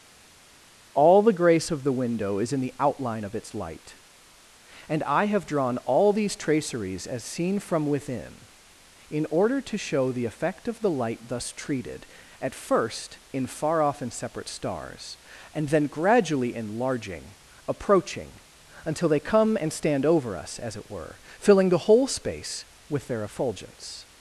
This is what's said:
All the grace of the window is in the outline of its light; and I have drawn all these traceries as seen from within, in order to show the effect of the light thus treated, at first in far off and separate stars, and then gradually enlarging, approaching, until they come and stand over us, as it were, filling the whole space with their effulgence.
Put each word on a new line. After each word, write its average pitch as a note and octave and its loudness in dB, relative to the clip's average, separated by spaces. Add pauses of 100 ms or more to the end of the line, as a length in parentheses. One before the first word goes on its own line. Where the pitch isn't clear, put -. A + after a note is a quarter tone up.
(920)
All F3 8
the A3 6
grace E3+ 4
of C#3+ -4
the C#3+ 2
window A#2 0
is A#2 0
in C#3 0
the B2+ -4
outline B2 0
of G2 -8
its - -8
light; E2+ -10 (960)
and D3+ 0
I D3+ 2
have G#3 0
drawn C3 0
all F3 4
these G#3 0
traceries A2+ -2
as B2 -8
seen F#3 -4
from D#3 -2
within, C3+ -6 (680)
in D3+ -2
order A3+ 2
to - -8
show C3 0
the B2 -2
effect D#3+ -6
of A3+ -8
the G#3+ 2
light A#2 -4
thus A#2+ -6
treated, G#2+ -6 (360)
at C3 -6
first - -2 (120)
in C3 -4
far D#3 0
off C#3+ 0
and A#2+ -6
separate - -10
stars, D2+ -8 (380)
and D3+ -4
then D3 4
gradually D#3 2
enlarging, G#2+ -6 (300)
approaching, - 0 (520)
until E3 -2
they D3 4
come A3 2
and D#3 -2
stand C#3+ 0
over C#3+ 2
us, - -12
as A2 -8
it G2+ -14
were, E2+ -12 (200)
filling F#3+ 6
the F3 2
whole A#3+ 6
space - -8 (240)
with C#3+ -4
their A2 -4
effulgence. - -8 (180)